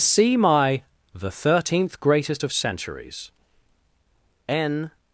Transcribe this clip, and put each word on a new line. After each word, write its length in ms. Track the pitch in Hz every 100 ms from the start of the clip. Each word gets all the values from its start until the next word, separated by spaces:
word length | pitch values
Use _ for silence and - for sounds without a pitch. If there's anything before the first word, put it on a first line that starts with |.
(See 340 | - - 233
my 460 | 247 196 151 135 135 _ _ _
"The 160 | 90 95
Thirteenth 680 | - 147 175 160 170 185 -
Greatest 440 | 143 147 147 147
of 120 | 135
Centuries," 760 | - 120 98 - 67 - - - _ _ _ _ _ _ _ _ _ _ _ -
N. 440 | 151 151 147 160 _ _